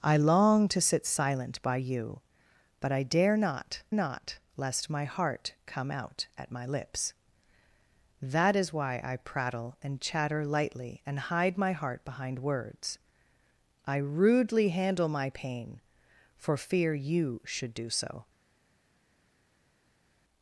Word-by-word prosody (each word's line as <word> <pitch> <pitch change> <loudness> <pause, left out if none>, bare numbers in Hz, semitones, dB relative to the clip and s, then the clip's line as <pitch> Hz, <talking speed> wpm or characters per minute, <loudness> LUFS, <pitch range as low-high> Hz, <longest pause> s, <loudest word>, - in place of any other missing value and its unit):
I 150 0 +6
long 205 +8 +7
to 185 - +2
sit 165 -1 +5
silent 135 -4 0
by 125 -1 0
you; 130 -3 -4 0.6
but - - -2
I 135 0 +1
dare 180 +10 +5
not 195 -10 -1
not 190 -10 -2 0.2
lest 135 +2 -1
my 145 -1 -2
heart 135 - -2
come - - -5
out - - -5
at - - -12
my 120 0 -8
lips. 140 +2 -3 1.1
That 165 +9 +4
is 185 -5 +1
why 135 -5 -2
I 130 - -4
prattle 125 -1 -5
and 140 -2 -6
chatter 150 -1 0
lightly 145 -5 -2
and 140 0 -5
hide 175 +6 +1
my 190 -2 +2
heart 140 -7 -5
behind 130 -1 -7
words. 130 -5 -4 0.9
I 140 0 0
rudely 210 - +5
handle 185 -2 +1
my 140 -3 -1
pain, 120 -4 -9 0.6
for 155 - 0
fear 165 0 +1
you 145 -3 -1
should 120 -3 -5
do 115 0 -7
so. - - -2
145 Hz, 130 wpm, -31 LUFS, 130-175 Hz, 1.1 s, long